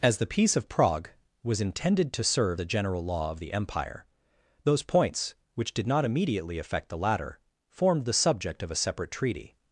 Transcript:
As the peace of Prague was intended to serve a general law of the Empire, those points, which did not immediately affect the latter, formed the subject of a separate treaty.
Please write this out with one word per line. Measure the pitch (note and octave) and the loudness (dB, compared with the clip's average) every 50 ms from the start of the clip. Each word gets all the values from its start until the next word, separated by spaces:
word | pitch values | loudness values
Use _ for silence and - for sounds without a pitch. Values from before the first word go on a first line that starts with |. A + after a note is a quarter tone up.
| - | 4
As | B2 A2 | 4 4
the | - A2 | 2 -2
peace | - - - A3 G#3 - | 0 2 2 2 4 4
of | C3 - | 0 -2
Prague | _ - - C3+ F#2 D#2 D#2 E2 - - _ _ _ _ _ - | _ 2 4 4 4 4 -2 -6 -10 -18 _ _ _ _ _ -4
was | A#2 A2+ G2 | -2 0 0
intended | G#2+ G2 - - - F3 G3+ F#3+ F3 C3 - | 0 -2 -2 0 2 2 4 4 2 0 -2
to | - A2+ | -2 -2
serve | - - C3 A2+ F#2 F2 E2+ | 0 2 2 2 2 2 -2
a | F2 | -2
general | E2+ A2 G#2+ G2+ G2 F#2 F2 E2+ | -2 0 0 0 0 -2 -2 -2
law | F2 F2 E2 D#2 D#2 | -2 -2 -2 -2 -4
of | E2 D#2+ | -4 -6
the | E2 D2 F#2 | -8 -4 -2
Empire, | G#2 G#2 - - E2 C#2+ - - - - _ _ _ _ _ _ _ _ _ _ _ _ | -2 -2 -2 -2 -4 -4 -4 -10 -14 -16 _ _ _ _ _ _ _ _ _ _ _ _
those | D3 D3 C#3+ - | 0 0 0 0
points, | - - - D3 F2 D2+ - - - - _ _ _ _ | 2 4 4 4 4 0 -4 -8 -8 -10 _ _ _ _
which | - A2+ - _ | -6 -4 -2 _
did | A#2 G2+ | -2 0
not | A#2 C3+ D3+ D3 | 0 0 0 0
immediately | A#2 A2+ D#3 G3+ E3+ A2 F#2+ E2 E2+ E2+ E2 | 0 0 0 0 0 0 -2 -2 -4 -6 -6
affect | D2+ - - D#2+ - _ | -4 -4 -4 -4 -4 _
the | F2 | -6
latter, | E2 F#2 G#2+ A2 F2 D2 C2+ - _ _ _ _ _ _ _ | -2 0 0 0 0 -2 -8 -12 _ _ _ _ _ _ _
formed | _ - F3+ F#3+ F3 D3+ B2 | _ 0 2 2 2 2 0
the | A#2+ A2 | 0 0
subject | - - E3+ C#3+ F#2+ - F2+ D#2 _ | 2 2 2 2 0 -2 -8 -6 _
of | - E2 | -8 -6
a | E2 | -4
separate | - - G2 F2+ - F2 - | -2 -2 -2 -2 -4 -6 -8
treaty. | - - C3+ B2+ F#2+ D#2 - - _ _ _ _ | -4 -2 -2 -2 -2 -4 -8 -16 _ _ _ _